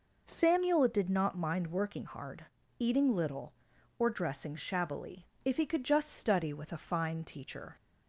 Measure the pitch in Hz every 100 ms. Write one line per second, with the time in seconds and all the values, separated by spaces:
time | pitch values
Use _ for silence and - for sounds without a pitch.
0 | _ _ - - 330 359 359 339 262 208
1 | 180 190 196 180 160 175 165 175 202 240
2 | 208 - 139 - 160 _ _ _ 233 247
3 | 277 196 156 139 - _ _ _ _ _
4 | 233 202 165 135 151 151 - 185 165 143
5 | 160 - - _ 269 262 311 311 247 294
6 | - - - 185 160 147 147 165 - 170
7 | 160 165 160 147 127 - - - _ _